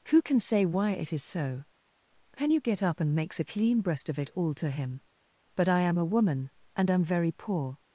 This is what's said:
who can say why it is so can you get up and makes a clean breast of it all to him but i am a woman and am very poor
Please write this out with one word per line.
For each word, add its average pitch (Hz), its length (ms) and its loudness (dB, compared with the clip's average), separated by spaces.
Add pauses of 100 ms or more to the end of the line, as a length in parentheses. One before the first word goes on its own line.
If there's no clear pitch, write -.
who 320 160 6
can 269 180 2
say 208 260 2
why 190 260 0
it 165 220 -4
is 151 100 -4
so 135 420 -4 (720)
can 294 160 0
you 311 120 2
get 214 200 -2
up 175 200 0
and 151 140 2
makes 160 240 -2
a 160 60 -2
clean 226 380 0
breast 170 280 -2
of 147 100 -4
it 143 160 -6
all 165 200 -2
to 151 160 -4
him 135 300 -6 (540)
but 180 140 2
i 180 120 4
am 175 160 2
a 170 80 2
woman 165 460 0 (240)
and 185 160 2
am 180 140 4
very 170 280 0
poor 143 460 -6 (180)